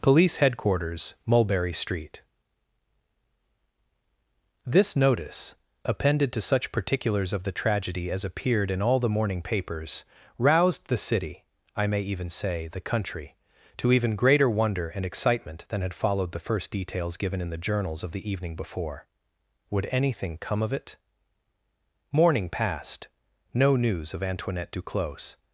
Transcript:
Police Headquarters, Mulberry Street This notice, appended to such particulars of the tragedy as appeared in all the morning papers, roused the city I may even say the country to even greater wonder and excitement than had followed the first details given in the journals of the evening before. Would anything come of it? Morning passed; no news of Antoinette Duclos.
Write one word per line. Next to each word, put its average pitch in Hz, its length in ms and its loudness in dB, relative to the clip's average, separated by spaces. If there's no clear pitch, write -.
Police 165 360 6
Headquarters, 90 760 0
Mulberry 98 460 2
Street - 500 -6
This 151 300 4
notice, 131 580 2
appended 143 480 2
to 113 80 0
such - 300 0
particulars 101 640 0
of 92 100 -4
the 95 80 -2
tragedy 92 580 -2
as 95 160 -2
appeared 101 460 -2
in 95 100 -2
all 123 180 2
the 117 140 0
morning 101 300 0
papers, 82 640 -6
roused 160 500 4
the 123 80 2
city 87 480 -2
I 104 100 0
may 104 140 0
even 92 300 -4
say 85 380 -2
the 82 120 -6
country 85 560 -4
to 123 160 2
even 117 240 4
greater 135 320 6
wonder 104 400 2
and 95 160 -4
excitement 92 640 -2
than 101 140 -2
had 92 100 -2
followed 98 400 0
the 85 80 -6
first - 300 -2
details 87 480 -4
given 92 240 -2
in 85 80 -4
the 82 80 -4
journals 90 440 -2
of 85 100 -6
the 101 180 -6
evening 85 260 -4
before. 78 500 -8
Would 98 220 0
anything 127 460 -2
come 107 240 -2
of 110 100 -2
it? - 240 -8
Morning 147 380 4
passed; - 600 -4
no 135 240 4
news 104 380 0
of 90 80 -4
Antoinette 92 500 -4
Duclos. 87 640 -4